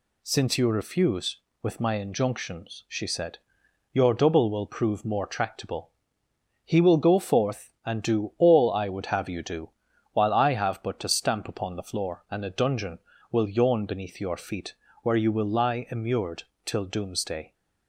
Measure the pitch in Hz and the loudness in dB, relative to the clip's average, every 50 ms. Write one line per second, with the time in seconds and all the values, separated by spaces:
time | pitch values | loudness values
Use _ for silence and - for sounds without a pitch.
0 | _ _ _ _ _ - - 147 135 117 - - 123 117 110 107 - - - 180 | _ _ _ _ _ -2 0 0 0 0 0 0 0 2 0 -2 -4 -4 0 0
1 | 185 151 98 90 - - - _ _ _ _ _ - 110 - - 117 113 110 104 | 2 2 0 -2 -6 -8 -10 _ _ _ _ _ -8 -8 -6 -2 -2 -2 -2 -2
2 | 101 98 95 107 131 127 123 - - - 92 82 85 - - - _ _ - - | -4 -6 -4 -2 -2 -2 -2 -4 -8 -10 -10 -12 -14 -16 -20 -20 _ _ -8 -8
3 | - - - - 87 85 - - _ _ _ _ _ _ _ _ _ _ _ 127 | -6 -6 -6 -6 -8 -10 -10 -16 _ _ _ _ _ _ _ _ _ _ _ 4
4 | 131 123 113 - 139 156 160 160 120 107 104 107 104 - - - 127 110 104 98 | 4 4 4 4 4 6 6 4 4 4 0 -4 -6 -6 -4 -2 0 0 0 -2
5 | - 110 107 101 92 - - - 113 - - - - - 92 80 - _ _ _ | -4 -4 -4 -4 -4 -6 -4 -6 -6 -6 -6 -18 -10 -8 -8 -8 -8 _ _ _
6 | _ _ _ _ _ _ _ _ _ _ _ _ _ - 160 165 170 185 170 156 | _ _ _ _ _ _ _ _ _ _ _ _ _ 0 2 4 6 6 6 6
7 | 127 165 180 196 - - 147 120 107 101 104 - - _ _ _ _ 113 113 110 | 6 4 4 4 4 4 4 4 4 2 -4 -10 -16 _ _ _ _ -6 -6 -4
8 | 104 117 113 107 104 104 _ _ 170 170 165 151 123 113 101 104 107 98 92 98 | 0 0 0 0 0 -4 _ _ 6 8 8 8 6 4 0 -2 -2 -2 -4 -6
9 | 92 - 104 98 92 95 90 85 78 - 92 80 80 - _ _ _ _ _ _ | -4 -2 -2 -2 -2 -4 -8 -8 -6 -6 -8 -8 -8 -12 _ _ _ _ _ _
10 | _ _ _ 113 104 107 101 113 131 147 135 104 101 98 95 - - 101 92 _ | _ _ _ 0 2 4 4 4 2 2 2 0 -2 -2 -2 -4 -6 -8 -8 _
11 | - 101 - - - 127 117 107 92 - - - 98 92 90 90 - - - 104 | -4 -2 -2 0 0 -2 -2 -2 -6 -10 -8 -8 -8 -8 -8 -10 -10 -6 -4 -4
12 | 98 92 87 - _ _ 101 104 101 95 92 - 123 135 139 117 101 90 87 - | -4 -4 -6 -10 _ _ -8 -6 -6 -6 -2 0 0 0 0 -2 -4 -8 -10 -12
13 | _ _ _ _ _ _ - 117 110 101 101 117 120 127 123 110 104 95 101 95 | _ _ _ _ _ _ 0 0 0 2 2 2 4 4 2 0 -2 -4 -6 -8
14 | 95 90 - - 104 90 85 - - - 110 92 - - - _ _ _ _ _ | -8 -12 -10 -8 -6 -6 -6 -6 -6 -8 -8 -8 -8 -12 -18 _ _ _ _ _
15 | _ 120 117 113 110 110 107 110 107 101 107 117 120 123 117 123 120 - 127 117 | _ 0 2 4 2 2 2 2 0 0 0 0 0 0 -2 -4 -8 -8 -8 -6
16 | 110 117 127 117 98 85 82 - - _ _ _ _ - - 107 98 92 - 110 | -2 -2 0 0 -2 -4 -6 -10 -14 _ _ _ _ -4 -4 -4 -4 -4 -4 -6
17 | 104 95 87 - - - 82 78 78 - _ _ _ _ _ _ _ | -6 -4 -6 -6 -6 -6 -8 -8 -8 -14 _ _ _ _ _ _ _